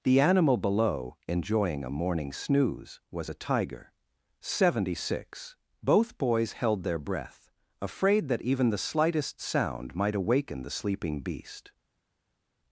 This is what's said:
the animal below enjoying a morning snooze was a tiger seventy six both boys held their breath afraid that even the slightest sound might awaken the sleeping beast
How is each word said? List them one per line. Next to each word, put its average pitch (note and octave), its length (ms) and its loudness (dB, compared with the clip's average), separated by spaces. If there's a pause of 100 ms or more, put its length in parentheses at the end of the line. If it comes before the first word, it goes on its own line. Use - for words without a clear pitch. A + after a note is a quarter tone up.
the C3 160 6
animal D#3 380 6
below G2 600 0 (100)
enjoying F2 560 0
a B1+ 80 -4
morning D#2 420 -2
snooze A2 680 -2 (120)
was E2+ 180 -6
a D2+ 60 -6
tiger F#2+ 580 -4 (480)
seventy G2 840 0
six - 360 -18 (260)
both F#3+ 340 2
boys A2+ 360 0
held G#2+ 300 0
their E2+ 160 0
breath D2+ 500 -8 (320)
afraid F#3+ 480 0
that A#2 120 0
even B2 280 2
the G#2 80 0
slightest D#3+ 640 -2
sound C2+ 520 -2
might G2+ 220 0
awaken G2 460 0
the B1+ 100 -8
sleeping E2+ 480 -2
beast - 520 -8 (1000)